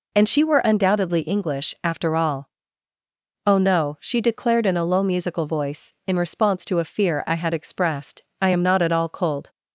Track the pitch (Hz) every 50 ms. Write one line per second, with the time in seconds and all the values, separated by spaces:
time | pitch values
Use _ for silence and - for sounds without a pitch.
0 | _ _ _ 208 214 - - 285 311 311 311 269 - 214 214 196 196 185 208 202
1 | 190 170 175 170 - - 196 208 180 165 139 135 135 - - _ - 170 170 -
2 | - 165 160 165 165 156 143 135 143 _ _ _ _ _ _ _ _ _ _ _
3 | _ _ _ _ _ _ _ _ _ 202 202 190 190 190 190 170 151 143 143 _
4 | - - - 240 208 233 220 - - 240 233 233 220 202 180 175 170 175 185 190
5 | 196 190 180 180 165 180 - - 156 151 160 151 143 143 147 - - - _ _
6 | _ - 185 175 175 170 - _ 220 208 190 185 - - 190 170 165 - - -
7 | 202 180 156 143 - - 165 160 175 165 170 160 - - - - 185 165 151 139
8 | 147 - - - _ _ _ _ 190 185 180 175 175 180 185 190 175 165 170 165
9 | 165 165 - - 180 160 147 143 147 - _ _ _ _